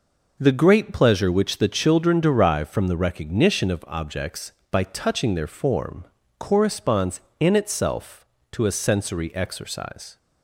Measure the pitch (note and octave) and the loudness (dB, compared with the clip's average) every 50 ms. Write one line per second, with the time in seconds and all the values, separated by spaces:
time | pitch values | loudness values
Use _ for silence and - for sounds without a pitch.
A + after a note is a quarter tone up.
0 | _ _ _ _ _ _ _ _ C3+ C#3 C3 B2+ D#3 F3+ G3+ A3 - - - - | _ _ _ _ _ _ _ _ 2 2 4 6 6 6 6 6 2 -4 0 4
1 | C#3 A#2+ G#2+ F2+ G2 F#2 F2 F#2+ G2 - - - A2 G2 - - - D#3 D#3+ E3 | 4 4 4 4 2 2 2 2 0 0 0 -2 -2 -2 -2 0 2 2 2 4
2 | E3 E3+ E3+ E3+ D#3 D#3 C#3 A#2 G2 E2+ D#2 D2+ D#2 - - A2+ G2 F2+ F2 E2 | 2 2 2 2 2 2 4 4 4 4 4 0 -2 -4 -2 -2 0 0 0 0
3 | F2+ F2 - - D#2+ D#2 F2 G#2 D3+ G#3 G3+ - - F#2+ F2+ E2 - - D#2 D#2+ | -2 -2 -4 -6 -8 -4 0 2 2 2 2 0 -2 -2 -2 -4 -6 -8 -8 -8
4 | D#2+ D2 - D2 C#2 D2+ - - - - _ _ _ _ - F#2+ F#2 - - - | -8 -6 -8 -8 -8 -8 -10 -12 -16 -16 _ _ _ _ -2 -2 -2 -2 -8 -6
5 | - A3+ A3 - - A#2 F#2 E2 D2+ C#2+ - - - C#3 A2+ D#2 - - - - | -4 -4 -4 -2 -2 -2 -2 -2 -4 -6 -8 -4 -2 -2 -2 -2 -4 -6 -12 -14
6 | E2+ _ _ _ _ _ _ _ - - G3+ G3+ G#3+ G#3 - - _ C3+ A2+ G2 | -18 _ _ _ _ _ _ _ -4 0 0 2 2 0 -2 -4 _ 0 0 0
7 | F#2 F#2 - - _ _ _ _ D3+ F3 G3+ G#3 G3+ - - - G2+ D#2 B1 A1+ | 0 -2 -4 -10 _ _ _ _ 0 2 2 0 0 -2 -6 -4 -2 -4 -4 -6
8 | - - - _ _ _ _ _ _ _ - - A2+ G2+ - - - - G#2+ G2+ | -10 -14 -20 _ _ _ _ _ _ _ -4 -2 -2 -2 -2 -2 -2 0 0 0
9 | G2+ - G2 E2+ E2 E2 - F#2 F2+ - - - - - - - - - - - | -2 -4 -6 -6 -6 -6 -6 -6 -8 -6 -8 -16 -12 -12 -12 -12 -12 -12 -14 -18
10 | - - - _ _ _ _ _ | -20 -20 -20 _ _ _ _ _